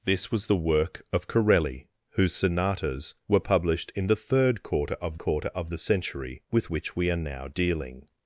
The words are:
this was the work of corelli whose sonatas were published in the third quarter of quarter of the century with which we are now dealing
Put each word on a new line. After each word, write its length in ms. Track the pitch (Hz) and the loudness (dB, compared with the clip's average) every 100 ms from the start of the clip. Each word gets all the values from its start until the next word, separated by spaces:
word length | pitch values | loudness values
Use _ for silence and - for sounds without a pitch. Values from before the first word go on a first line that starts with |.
this 280 | - 95 - | 0 -2 0
was 160 | 110 - | -4 0
the 80 | |
work 500 | 95 80 78 76 - _ | 0 4 2 0 -6 _
of 140 | 87 - | -6 0
corelli 600 | - 107 92 76 64 - _ _ | 0 4 4 2 -6 -16 _ _
whose 220 | - 92 | 2 2
sonatas 800 | - 95 87 95 95 73 67 - - - | 2 0 2 0 0 -4 -4 -8 -10 2
were 120 | 101 | 2
published 520 | - 95 85 82 - | 4 2 2 0 -2
in 120 | - 95 | -4 0
the 80 | |
third 480 | 107 - 131 131 120 | 0 2 2 2 0
quarter 320 | - 76 73 | -2 -2 -2
of 220 | - 85 78 | -4 -6 -4
quarter 300 | - 76 - | -2 -2 -2
of 220 | 90 82 | -6 -6
the 80 | 82 | -6
century 680 | - 98 - 69 64 64 _ | 0 0 0 -8 -10 -12 _
with 200 | 87 - | -2 0
which 260 | 80 - - | -6 -4 -2
we 140 | 87 | 0
are 60 | 87 | 0
now 320 | 78 67 69 | -4 -8 -8
dealing 600 | 71 87 80 64 64 - _ | 0 0 0 -4 -12 -20 _